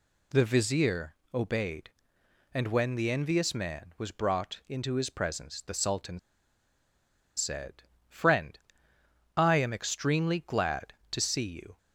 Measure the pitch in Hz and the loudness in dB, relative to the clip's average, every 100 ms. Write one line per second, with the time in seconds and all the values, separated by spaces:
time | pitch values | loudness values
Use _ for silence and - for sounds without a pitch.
0 | _ _ _ 135 113 123 110 143 139 87 | _ _ _ 2 4 4 2 2 2 0
1 | 78 _ _ 123 113 113 98 78 - _ | -6 _ _ -6 -2 -2 -2 -6 -14 _
2 | _ _ _ _ _ 131 113 117 123 123 | _ _ _ _ _ -4 0 2 2 0
3 | 113 131 147 170 165 123 90 73 - - | 0 0 0 0 0 -2 -4 -6 -12 -10
4 | 110 - 104 92 104 - - 135 127 127 | -10 -2 0 0 -2 -12 -8 -6 -2 -2
5 | 127 - 85 - 65 - - 98 101 98 | -2 -2 -4 -4 -10 -14 -8 -2 0 -2
6 | - 90 _ _ _ _ _ _ _ _ | -4 -12 _ _ _ _ _ _ _ _
7 | _ _ _ - - 71 69 - _ _ | _ _ _ -8 -6 -6 -10 -16 _ _
8 | _ - 165 131 76 - _ _ _ _ | _ 0 4 4 0 -16 _ _ _ _
9 | _ _ _ - 165 160 123 113 - - | _ _ _ 2 6 6 2 -2 -6 -2
10 | 143 156 165 170 - 117 87 71 - - | 2 2 2 0 0 2 2 0 -6 -20
11 | _ - - - 107 85 - - _ | _ -4 -2 -2 -4 -8 -14 -20 _